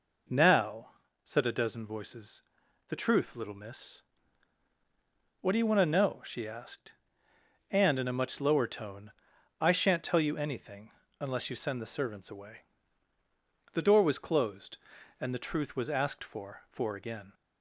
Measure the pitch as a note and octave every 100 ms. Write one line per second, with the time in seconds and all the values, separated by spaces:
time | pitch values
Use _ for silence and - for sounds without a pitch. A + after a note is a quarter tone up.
0 | _ _ _ B2+ F3 C#3+ G#2+ A2 A2+ _
1 | _ _ - - A#2+ A2+ A#2 A#2 G#2+ G#2+
2 | G2+ A#2 G#2 - _ _ _ _ _ D3+
3 | - A3 - A#2+ G#2 G2 G#2+ - - -
4 | _ _ _ _ _ _ _ _ _ _
5 | _ _ _ _ F#3+ A3 A3+ G#3+ E3 E3+
6 | G3+ - - - G#2+ A#2 B2 - - _
7 | _ _ _ _ _ _ _ G3 F#3 C3
8 | B2+ B2+ B2+ - C#3 D3+ A#2 - G#2+ G2
9 | G#2+ _ _ _ _ _ D#3+ F3 G3 E3+
10 | - E3+ D3+ D3+ D3+ B2+ - G2+ G#2+ _
11 | _ _ C#3 B2+ - A#2+ - B2+ A2 -
12 | B2+ G#2 - G2+ G2+ A2+ _ _ _ _
13 | _ _ _ _ _ _ _ - D#3+ G#3+
14 | E3+ C3 - D#3 A2 G2 - - - -
15 | - _ B2+ B2+ - D#3 C#3+ - A#2+ C#3
16 | C#3+ - - A2 G2 G#2 _ - A2+ G2+
17 | A#2 A2 G2 _ _ _